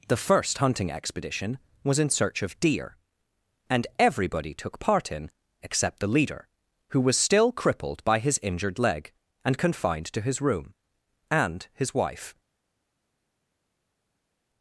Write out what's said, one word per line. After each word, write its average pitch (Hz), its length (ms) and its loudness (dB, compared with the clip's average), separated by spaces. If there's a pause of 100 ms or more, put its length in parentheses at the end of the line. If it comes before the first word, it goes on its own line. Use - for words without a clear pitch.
The 120 100 2
first - 400 2
hunting 113 340 0
expedition 80 640 -8 (260)
was 139 160 2
in 151 100 2
search - 320 0
of - 200 -6
deer, 101 360 0 (720)
and 123 180 2 (120)
everybody 85 560 2
took - 240 -10
part - 320 0
in 76 180 -8 (340)
except - 360 -4
the 101 80 0
leader, 135 400 0 (420)
who 135 120 2
was 127 160 4
still 220 340 4
crippled - 540 -2
by 110 140 4
his 131 220 0
injured 92 380 -2
leg 92 320 0 (340)
and 131 120 2
confined 82 500 0
to - 140 -4
his 131 200 -4
room, 104 320 -2 (580)
and 101 420 -2
his - 200 -4
wife. 82 420 -4 (2250)